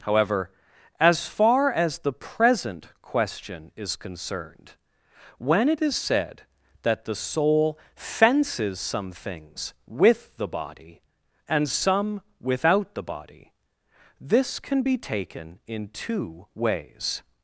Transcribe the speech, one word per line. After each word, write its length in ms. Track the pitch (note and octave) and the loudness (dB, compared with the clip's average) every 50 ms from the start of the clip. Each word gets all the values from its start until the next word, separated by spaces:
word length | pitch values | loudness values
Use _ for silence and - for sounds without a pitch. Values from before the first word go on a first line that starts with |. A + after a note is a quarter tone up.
However, 500 | - G#2+ G#2+ G#2+ G#2+ F#2 G#2+ F#2+ F#2 - _ _ _ _ _ _ _ - _ _ | 0 4 4 4 4 4 0 -2 -2 -6 _ _ _ _ _ _ _ -20 _ _
as 280 | D#3 E3+ E3+ - - | 6 6 6 4 -4
far 440 | - - - G#3+ A3+ B3 C4+ C#4+ C#4 | -10 0 4 4 4 6 4 2 0
as 280 | - D#3+ E3+ D#3+ D3 - | 2 0 0 0 -2 -2
the 140 | - C#3+ C3 | -4 -4 -4
present 760 | _ - - - - A3+ A#3+ B3+ G3+ - A2 F#2 D#2+ - - _ _ | _ -16 -18 0 4 4 4 4 4 0 -6 -6 -8 -12 -18 _ _
question 720 | - - - B2 A2 G2+ - - - - F#2+ E2 D#2 D#2+ _ | -14 -2 2 2 2 2 -2 -14 -12 -12 -12 -12 -12 -16 _
is 200 | - G#2 F#2 - | -10 -8 -8 -8
concerned, 800 | - - G2 F2+ E2+ - - G2+ F2+ E2 D#2 - - - - - _ _ _ _ _ _ _ _ - - - - | -8 -10 -12 -10 -10 -8 -6 -6 -6 -6 -10 -16 -20 -20 -20 -20 _ _ _ _ _ _ _ _ -20 -20 -20 -18
when 300 | _ A#2+ C3 D#3+ G3 A#3+ C#4+ | _ -2 0 2 2 2 2
it 120 | D#4+ - | 0 0
is 140 | D#4 D4+ - | -2 -2 -2
said 480 | - - - B2 G2+ F2 D#2 D#2 - - _ _ _ _ _ _ _ - | -4 -2 0 0 0 0 -2 -10 -20 -20 _ _ _ _ _ _ _ 0
that 220 | A#2 A2+ - _ | 0 0 0 _
the 100 | - G#2+ | -6 -6
soul 600 | - - - - D#3+ D3 D3+ D3+ D#3 D#3 D#3 D3+ - - _ _ | -6 -6 -6 -2 0 2 2 4 2 2 0 -2 -8 -20 _ _
fences 840 | - - - - - A3 A#3 C4+ D4 C#4 - - - A2 G2+ F#2+ F2+ | -16 -14 -14 2 4 4 6 6 2 0 0 -2 -2 -2 -2 -2 -6
some 320 | - - - G#2+ G2 F#2 | -8 -6 -4 -4 -6 -6
things 640 | F2 - - G#2+ F2+ E2 D#3 D3+ D#2 - - - - _ _ | -10 -8 -8 -8 -8 -8 -12 -16 -14 -12 -12 -12 -14 _ _
with 500 | - A2 B2+ F3 A3+ A3+ - - _ _ | -14 0 4 6 6 6 4 -4 _ _
the 100 | - G#2+ | -6 -6
body, 540 | F2 - E2 D#2 C#2+ D2 C#2+ - E2 E2 _ _ _ _ _ _ _ _ _ _ | -4 -4 -6 -6 -8 -10 -16 -20 -20 -20 _ _ _ _ _ _ _ _ _ _
and 220 | - E3 D3 D3+ C#3 | -2 0 0 0 0
some 520 | - - - F#3+ F#3+ G3+ G3+ G#3+ G#3 G3+ _ _ _ _ | -2 0 2 2 2 2 0 -2 -6 -8 _ _ _ _
without 560 | - B2+ B2+ B2+ - D#3+ F#3 G#3 G2+ _ _ | -2 -2 0 2 4 4 4 4 0 _ _
the 80 | G#2 F2+ | -10 -8
body, 480 | - D#2+ D2+ D2+ D2 D#2 D#2 - _ _ _ _ _ _ _ _ _ _ _ - _ _ _ | -6 -8 -10 -10 -16 -20 -20 -20 _ _ _ _ _ _ _ _ _ _ _ -20 _ _ _
this 400 | B2+ C#3 F#3+ B3+ C4 - - - | -2 2 2 2 2 0 -8 -12
can 240 | - - C#4+ C4+ | -6 -2 -2 0
be 160 | A#3+ C4 C4 | 0 0 -2
taken 600 | B3 - - - - G2 _ - - D#2+ D#2+ F2 - _ | -2 -2 -4 -4 -4 -4 _ -10 -12 -12 -12 -16 -18 _
in 240 | - A2+ G#2+ G#2+ G2+ | -8 -8 -8 -8 -8
two 580 | - - - - A3+ G#3 B2 E2+ D#2+ E2 G2+ _ _ | -10 -10 -6 -4 -4 -4 -4 -6 -10 -16 -20 _ _
ways. 720 | A2 A#2 A2+ G2 E2+ D2 B1 A1 - - - - - _ _ _ _ | -2 0 0 0 -2 -6 -12 _ -10 -8 -8 -8 -8 _ _ _ _